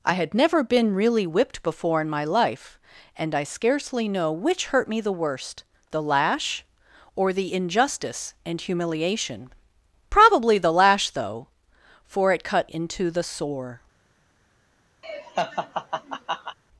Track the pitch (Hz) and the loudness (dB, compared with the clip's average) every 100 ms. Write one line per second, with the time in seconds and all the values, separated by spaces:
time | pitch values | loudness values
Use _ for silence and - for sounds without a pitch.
0 | - 180 160 214 320 330 240 247 226 190 | 0 0 0 2 2 2 2 2 2 2
1 | 220 233 175 170 277 - 165 - 170 160 | 2 2 0 0 0 -2 -6 -2 0 0
2 | 156 151 151 208 185 123 - - _ - | 0 -2 0 2 2 -2 -16 -20 _ -20
3 | - - 160 147 147 - 226 285 - 247 | -20 -6 -2 -2 -4 -2 0 0 -4 -4
4 | 220 190 160 160 262 359 - 269 220 220 | -2 -2 -2 0 -2 -2 0 0 0 -4
5 | 208 180 156 131 - - _ _ _ 156 | -4 -2 -4 -4 -10 -16 _ _ _ -6
6 | 151 143 160 277 - - _ _ _ - | 0 2 2 0 -4 -8 _ _ _ -20
7 | - - 190 190 185 185 180 196 277 - | -14 -2 0 0 -2 -2 0 0 0 -2
8 | 131 - - _ - 170 - 175 170 160 | -8 -8 -14 _ -8 -8 -4 -4 -2 -2
9 | 170 220 - 110 127 - _ _ _ _ | -2 -4 -6 -10 -16 -20 _ _ _ _
10 | _ 392 440 330 226 208 170 165 196 196 | _ 6 8 8 4 4 4 6 4 4
11 | - - 101 110 139 _ _ _ _ - | 0 -4 -6 -8 -14 _ _ _ _ -20
12 | _ 196 190 185 - 190 - 160 165 - | _ 0 2 2 2 0 0 -6 -6 -4
13 | 175 170 165 - 147 139 127 120 _ _ | -2 -2 -4 -6 -6 -6 -10 -14 _ _
14 | _ _ _ _ _ _ _ _ _ _ | _ _ _ _ _ _ _ _ _ _
15 | 640 605 - - 214 - - 185 - - | -16 -14 -8 -6 -4 -6 -8 -10 -8 -10
16 | - - - - - - _ | -10 -14 -8 -8 -10 -16 _